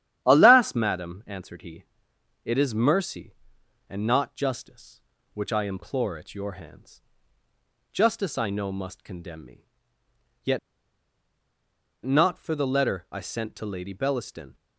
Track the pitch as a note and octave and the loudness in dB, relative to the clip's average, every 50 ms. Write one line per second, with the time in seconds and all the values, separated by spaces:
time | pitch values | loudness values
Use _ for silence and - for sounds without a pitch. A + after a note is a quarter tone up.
0 | _ _ _ _ _ B2+ C#3 D3+ F#3 A#3 B3+ B3+ A3 - - A#2+ A2+ G#2 F#2+ F2 | _ _ _ _ _ 6 8 10 10 10 10 8 6 2 0 0 0 0 0 -2
1 | F2 E2+ F2 G2 - - G2+ F#2+ F2+ - F2 E2 F2+ F2 D#2+ E2+ - _ _ _ | -4 -8 -10 -12 -10 -10 -10 -10 -8 -12 -16 -12 -12 -14 -14 -14 -18 _ _ _
2 | _ _ _ _ _ _ _ _ _ A2+ A#2 B2+ C#3+ C3 A2 G#2+ A#2 C#3 E3 G3 | _ _ _ _ _ _ _ _ _ -2 2 2 2 2 2 2 4 4 4 2
3 | - - - F2 E2+ - - _ - - - _ _ _ _ _ _ _ F#2+ G2+ | 0 -4 -10 -12 -14 -16 -20 _ -20 -20 -20 _ _ _ _ _ _ _ -6 -4
4 | G#2+ A2+ B2 C#3 C3+ - _ - C#3 C3+ B2 - - - - - - - - _ | 0 2 2 2 2 -2 _ -4 -2 -2 -2 -4 -10 -18 -20 -20 -20 -20 -20 _
5 | _ _ _ _ _ _ _ G#2 G#2 - A2+ G#2+ G#2 G2+ G2 F2+ - - - C3 | _ _ _ _ _ _ _ -8 -4 -2 -2 -2 -2 -2 -4 -6 -8 -4 -2 -2
6 | A#2+ G2+ E2+ D#2 D2 - - G2+ G2 G2+ F2+ E2+ D#2+ D2+ E2 F#2 G#2 - - - | -2 -2 -4 -8 -12 -12 -10 -8 -8 -8 -8 -10 -14 -16 -16 -20 -20 -20 -20 -20
7 | _ _ _ _ _ _ _ _ _ _ _ _ _ _ _ _ _ _ _ - | _ _ _ _ _ _ _ _ _ _ _ _ _ _ _ _ _ _ _ 2
8 | G#3 A3+ - - G3+ D#3+ - C3+ A#2 G2+ G2+ G#2 G2+ G2 F#2+ G2 G2 F#2 - _ | 2 2 2 -2 -8 -6 -4 -4 -4 -2 -2 -2 -4 -4 -4 -4 -6 -8 -10 _
9 | _ - F#2+ F2 E2+ F#2 D#2+ D#2+ C#2+ B1 A#1 - _ _ _ _ _ _ _ _ | _ -12 -12 -10 -10 -12 -12 -12 -14 -18 -20 -20 _ _ _ _ _ _ _ _
10 | _ _ _ _ _ _ _ _ _ C3 C3 - _ _ _ _ _ _ _ _ | _ _ _ _ _ _ _ _ _ -2 -2 -2 _ _ _ _ _ _ _ _
11 | _ _ _ _ _ _ _ _ _ _ _ _ _ _ _ _ _ _ _ _ | _ _ _ _ _ _ _ _ _ _ _ _ _ _ _ _ _ _ _ _
12 | - C3 C3+ D3 E3+ F#3 E3+ _ _ - D#3+ C#3+ C#3+ C3 C3 C#3 C#3 A#2+ G2 F2 | -4 0 4 4 4 2 0 _ _ -6 -2 -2 -2 0 0 0 0 0 -2 -4
13 | _ _ - G2 - - - A#2 A2+ - - - A2 G#2+ G2 F#2 F2+ G2 F#2+ - | _ _ -12 -10 -10 -8 -6 -6 -6 -6 -8 -8 -8 -6 -6 -6 -8 -8 -6 -4
14 | C3+ C3+ C#3 B2 - - _ - D2 C2+ C2 _ _ _ _ | -2 -2 -2 -2 -6 -8 _ -14 -16 -16 -18 _ _ _ _